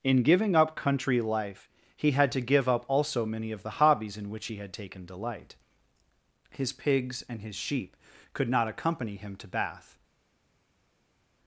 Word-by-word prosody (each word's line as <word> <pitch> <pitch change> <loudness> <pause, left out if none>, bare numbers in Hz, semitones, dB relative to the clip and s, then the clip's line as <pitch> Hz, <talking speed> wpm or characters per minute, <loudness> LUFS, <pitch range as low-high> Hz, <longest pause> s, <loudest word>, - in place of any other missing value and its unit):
In 130 -2 +5
giving 185 - +5
up 155 0 +5
country 135 -3 +1
life 110 -3 -4 0.3
he 150 - +2
had 140 -1 +4
to 130 - -1
give 135 +1 +3
up 125 -2 +1
also 135 -4 +1
many 110 0 -5
of 105 -4 -8
the 110 - -7
hobbies 110 -8 +4
in 100 -1 -8
which 110 0 -7
he 110 -3 -6
had 100 -2 -10
taken 95 0 -11
delight; 100 +6 -9 1.0
his 135 -1 -3
pigs 130 -2 -1
and 115 -4 -9
his 105 -2 -9
sheep 125 -4 -4 0.4
could 130 -3 -1
not 120 -3 +3
accompany 120 -3 -3
him 100 -1 -11
to 105 - -14
Bath. - - -5
120 Hz, 165 wpm, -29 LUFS, 105-135 Hz, 1.0 s, In